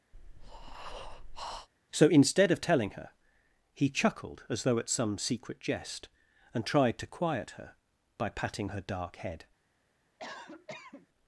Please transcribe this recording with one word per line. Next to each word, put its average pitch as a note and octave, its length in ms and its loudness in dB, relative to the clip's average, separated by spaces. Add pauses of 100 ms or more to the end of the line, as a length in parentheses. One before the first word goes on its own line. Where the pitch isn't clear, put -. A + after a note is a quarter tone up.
(1900)
So, D#3 160 8
instead D#3+ 460 8
of D3 80 2
telling A#2+ 320 2
her, D#2+ 180 -12 (640)
he C#3+ 160 2
chuckled - 600 -2
as B2 140 -4
though B2 140 4
at A#2 120 -4
some G#2 280 0
secret - 420 -6
jest, - 480 -6 (460)
and A#2 120 -2
tried C3 320 4
to - 80 -8
quiet D#3 460 -4
her - 240 -16 (420)
by G#2 120 0
patting G#2+ 400 -4
her G2+ 100 -6
dark F2+ 380 -6
head. E2+ 280 -8 (1800)